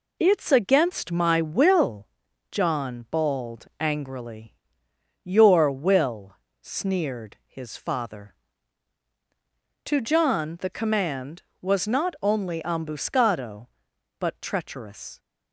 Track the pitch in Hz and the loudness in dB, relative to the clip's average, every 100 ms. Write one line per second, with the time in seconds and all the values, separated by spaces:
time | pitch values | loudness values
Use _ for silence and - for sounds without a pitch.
0 | _ _ 330 403 - 254 190 269 349 - | _ _ 2 2 4 2 4 2 2 -2
1 | - 170 170 165 160 165 330 381 180 104 | -6 -2 2 2 0 2 4 4 2 -4
2 | - _ _ _ _ - 175 151 135 120 | -18 _ _ _ _ -2 0 0 -2 -6
3 | 117 165 156 139 120 117 - _ 156 151 | -4 -2 0 -2 -6 -10 -18 _ -4 -2
4 | 131 131 117 110 110 _ _ _ _ _ | -6 -8 -10 -12 -16 _ _ _ _ _
5 | _ _ 175 190 214 175 147 135 160 196 | _ _ 0 6 8 8 4 2 2 4
6 | 135 110 95 _ _ _ - - 190 185 | 2 -4 -14 _ _ _ -12 -6 -2 -2
7 | 151 123 110 - _ - 120 - - 135 | -2 -4 -8 -14 _ -14 -12 -10 -4 -4
8 | 117 104 104 _ _ _ _ _ _ _ | -4 -10 -16 _ _ _ _ _ _ _
9 | _ _ _ _ _ _ _ _ - 285 | _ _ _ _ _ _ _ _ -4 -2
10 | 226 320 311 185 156 170 185 - 220 214 | 0 2 2 0 -2 -6 -8 -4 -2 0
11 | 175 135 131 170 _ _ 180 196 208 254 | -2 -4 -8 -12 _ _ -2 -2 0 -2
12 | 349 - 208 214 185 165 - 165 156 151 | -2 -2 -2 0 -2 -4 -4 -4 -4 -6
13 | - 262 226 160 117 104 120 _ _ _ | -2 2 2 2 -4 -10 -16 _ _ _
14 | _ _ 170 _ - 190 - 135 110 104 | _ _ -6 _ -6 -6 -6 -14 -14 -14
15 | - - _ _ _ | -18 -18 _ _ _